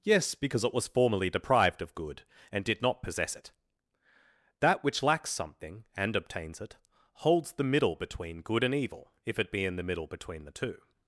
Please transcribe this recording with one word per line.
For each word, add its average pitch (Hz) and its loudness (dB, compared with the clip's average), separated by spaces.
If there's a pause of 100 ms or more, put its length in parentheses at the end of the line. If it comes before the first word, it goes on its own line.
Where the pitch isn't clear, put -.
Yes, 202 4
because 135 0
it 120 2
was 123 0
formerly 104 4
deprived 101 2
of 85 -10
good, 78 -10 (280)
and 101 -4
did 110 0
not 123 0
possess - -4
it. - -18 (1080)
That 170 2
which 143 -2
lacks 151 2
something, 85 -8 (100)
and 101 -2
obtains 82 -6
it, - -14 (380)
holds 165 2
the 143 -2
middle 131 2
between 85 -8
good 113 0
and 127 0
evil, 131 -6 (140)
if 113 -4
it 104 -2
be 95 -2
in 92 -2
the 90 -4
middle 85 -4
between 78 -12
the 73 -16
two. 117 -8 (280)